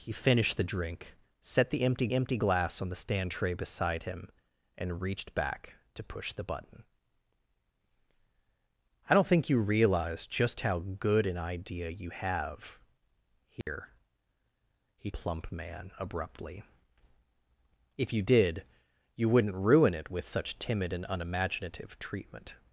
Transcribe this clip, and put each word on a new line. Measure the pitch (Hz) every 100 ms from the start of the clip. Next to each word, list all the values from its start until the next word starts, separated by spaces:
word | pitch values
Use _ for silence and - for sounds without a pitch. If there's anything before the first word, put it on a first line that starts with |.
He | -
finished | 104 135 120 107 -
the |
drink, | 95 95 82 87 - - _ _
set | - - 123
the | 143
empty | 127 123 117
empty | 127 127 120
glass | 107 90 85 -
on | 92
the |
stand | 90 - 101 90
tray | - 95
beside | 87 - - 87 85
him, | - 92 - _ _ _ _ -
and | 92 87
reached | 95 95 -
back | - 69 - - - _
to | -
push | - - -
the | -
button. | - 76 - - - _ _ _ _ _ _ _ _ _ _ _ _ _ _ _ _ _ _ _ _ _ -
"I |
don't | 185 -
think | 175 135
you | 127
realize | 104 107 110 90 82 85 -
just | - 120 -
how | 113 90
good | 95 95 104 107 98
an | 87
idea | 85 90 90 87 85
you | 92 87
have, | - 95 90 76 73 - - _ _ _ _ _ _ _
here," | - - 73 - _ _ _ _ _ _ _ _ _ _
he | _ 104
plump | - - 82 -
man | 82 82 82 90 -
abruptly. | 98 85 78 - 76 92 - _ _ _ _ _ _ _ _ _ _ _ _ -
"If | 127
you | 113
did, | 98 123 90 82 - _ _ _ _ -
you | 113
wouldn't | 120 104 92 101
ruin | 151 131
it | 82 -
with | 90 -
such | - - -
timid | - 107 90
and | 90 92
unimaginative | 92 85 90 95 - 87 - - -
treatment." | - 101 - - - - _